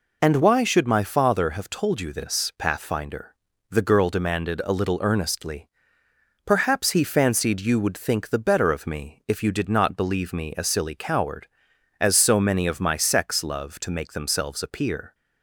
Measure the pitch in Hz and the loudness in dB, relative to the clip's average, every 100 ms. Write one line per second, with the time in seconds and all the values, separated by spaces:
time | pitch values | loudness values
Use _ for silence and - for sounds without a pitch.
0 | _ _ 156 147 180 247 240 180 120 110 | _ _ 2 6 4 4 4 2 4 2
1 | 98 143 131 101 82 101 - - 208 147 | 2 2 4 4 0 -2 -10 -4 -2 -2
2 | 82 71 - - - - 82 76 - 78 | -4 -8 -6 -6 -6 -4 -4 -4 -4 -6
3 | 73 71 - _ _ _ _ 110 98 104 | -4 -12 -14 _ _ _ _ -2 4 4
4 | 90 92 87 85 85 82 - 95 98 87 | 4 0 0 -2 -4 -4 -2 0 0 0
5 | 101 107 80 - 78 73 _ _ _ _ | 0 0 -2 -6 -8 -10 _ _ _ _
6 | _ _ _ _ - 202 - 269 - 175 | _ _ _ _ 0 2 2 0 0 0
7 | 143 151 131 113 117 101 104 120 101 92 | 2 2 4 2 0 -2 0 2 0 -2
8 | - 110 - 117 113 196 92 73 - 76 | -2 -2 -2 -2 2 2 2 0 -4 -8
9 | 71 _ - 107 107 98 95 110 98 92 | -10 _ -6 -2 0 -2 0 2 0 0
10 | 92 95 90 85 78 82 87 101 80 76 | -2 -2 -2 -6 -6 -6 -2 -2 -4 -8
11 | - 156 73 78 - _ _ _ _ _ | -4 -2 -2 -6 -16 _ _ _ _ _
12 | 101 95 - 107 101 92 87 80 90 78 | 2 4 4 4 4 2 0 0 -2 0
13 | - 107 - - 78 71 71 - - 85 | 2 0 0 -6 -4 -8 -10 -10 -6 -6
14 | 78 82 73 - 73 - - - 139 76 | -6 -8 -4 -4 -4 -8 -10 -4 -4 -4
15 | - _ _ _ | -8 _ _ _